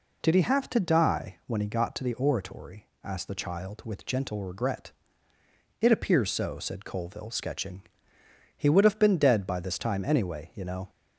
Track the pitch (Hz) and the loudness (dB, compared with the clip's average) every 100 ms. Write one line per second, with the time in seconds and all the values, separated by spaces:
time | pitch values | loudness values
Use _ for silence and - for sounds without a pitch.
0 | _ _ - 175 170 277 - 233 175 160 | _ _ 2 4 4 0 0 -2 2 4
1 | 143 80 95 - - 110 104 117 117 - | 4 2 -4 -12 -4 -2 0 0 -2 -2
2 | 127 120 139 120 - 76 76 98 _ _ | -4 0 0 0 -4 -12 -12 -14 _ _
3 | - 92 - 98 101 87 95 104 117 101 | -8 -8 -6 -8 -6 -6 -8 -10 -8 -8
4 | - 131 135 107 95 95 127 - - _ | -4 -4 -4 -6 -6 -2 -4 -4 -12 _
5 | _ _ _ _ _ _ _ _ 240 233 | _ _ _ _ _ _ _ _ 2 2
6 | - 160 104 - 95 73 - 95 - 95 | 4 2 2 -2 -4 -4 -8 -10 -6 -6
7 | 87 87 95 - - 78 92 92 - _ | -6 -10 -10 -8 -8 -8 -8 -10 -16 _
8 | _ _ _ _ _ _ 147 165 208 - | _ _ _ _ _ _ 4 6 6 6
9 | 208 180 139 110 92 90 90 - 117 98 | 4 6 4 4 0 -4 -4 -4 -2 -2
10 | 101 147 92 78 - - 90 92 95 _ | 2 0 0 -6 -10 -8 -6 -6 -8 _
11 | _ | _